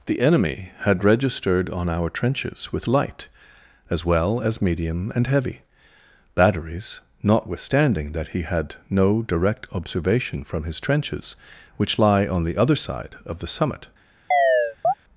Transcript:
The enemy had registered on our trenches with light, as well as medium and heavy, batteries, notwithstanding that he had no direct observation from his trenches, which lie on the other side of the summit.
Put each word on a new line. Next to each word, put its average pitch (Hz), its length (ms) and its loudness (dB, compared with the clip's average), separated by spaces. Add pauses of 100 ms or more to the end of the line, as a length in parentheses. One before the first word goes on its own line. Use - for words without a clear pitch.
The 117 120 -2
enemy 95 600 2
had 95 240 2
registered 104 640 2
on 87 180 -4
our 85 220 -2
trenches - 640 -4
with - 180 -4
light, 131 400 -2 (640)
as 82 140 -2
well 87 360 2
as 113 200 -2
medium 85 540 -2
and 123 120 2
heavy, 135 360 -2 (720)
batteries, 90 640 0 (200)
notwithstanding 101 920 0
that 80 160 -4
he 90 140 -4
had 80 340 -2 (120)
no 98 340 4
direct 95 500 0
observation 90 720 -2
from 82 180 -6
his 80 160 -6
trenches, - 560 -4 (420)
which - 220 0
lie 104 280 6
on 85 180 0
the 85 120 -2
other 135 200 2
side - 480 -8
of 85 140 -8
the 87 80 -8
summit. - 420 -4 (1300)